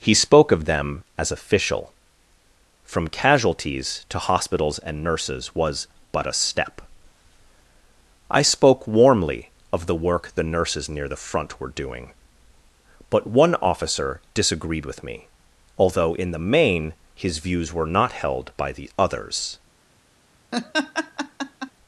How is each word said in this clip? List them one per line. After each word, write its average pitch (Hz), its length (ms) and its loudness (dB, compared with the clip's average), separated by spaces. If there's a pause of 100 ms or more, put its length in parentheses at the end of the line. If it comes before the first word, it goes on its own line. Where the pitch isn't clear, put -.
He 107 140 4
spoke - 360 8
of 82 140 2
them 73 380 -2 (120)
as - 160 -4
official. - 600 -2 (920)
From 82 240 -4
casualties 82 1000 0
to - 80 -6
hospitals 85 640 0
and 76 240 -8
nurses 80 500 -4
was 78 340 -2 (240)
but 73 140 -2
a 67 80 -4
step. - 480 -4 (1500)
I 135 120 4
spoke - 460 4
warmly 107 640 4 (200)
of 87 140 -2
the 87 100 0
work 85 380 -2
the 85 100 -2
nurses 80 460 -4
near 71 180 -6
the 69 80 -8
front - 460 -8
were 65 80 -8
doing. 62 440 -12 (960)
But 104 160 2
one 143 340 6
officer 78 600 -2 (120)
disagreed 80 540 -2
with - 160 -12
me, 57 240 -14 (500)
although 87 380 2
in 90 160 -4
the 82 80 -8
main 90 560 0 (180)
his 87 240 -4
views 85 340 -4
were 82 160 -2
not 104 240 0
held 67 460 -6
by 69 140 -4
the 71 260 -14
others. - 640 -4 (2250)